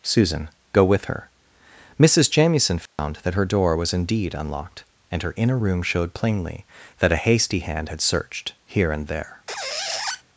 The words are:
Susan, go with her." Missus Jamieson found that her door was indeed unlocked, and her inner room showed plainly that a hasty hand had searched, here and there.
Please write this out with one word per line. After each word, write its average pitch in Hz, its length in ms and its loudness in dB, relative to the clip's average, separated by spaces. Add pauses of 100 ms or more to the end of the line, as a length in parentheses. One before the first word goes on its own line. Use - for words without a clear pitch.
Susan, 80 460 2 (240)
go 98 100 8
with 95 220 4
her." - 240 -10 (680)
Missus 156 300 6
Jamieson 151 520 2
found 76 440 -8
that 90 120 -2
her 98 100 2
door 92 300 2
was 85 180 -2
indeed 90 400 -2
unlocked, 76 500 -8 (280)
and 85 100 -2
her 82 160 -6
inner 120 200 0
room 95 260 0
showed 87 320 -2
plainly 95 520 -4 (340)
that 87 120 4
a 80 160 0
hasty 113 320 2
hand 78 300 -6
had 78 100 -10
searched, - 540 -4 (120)
here 87 260 0
and 76 160 -4
there. 78 280 -8 (1000)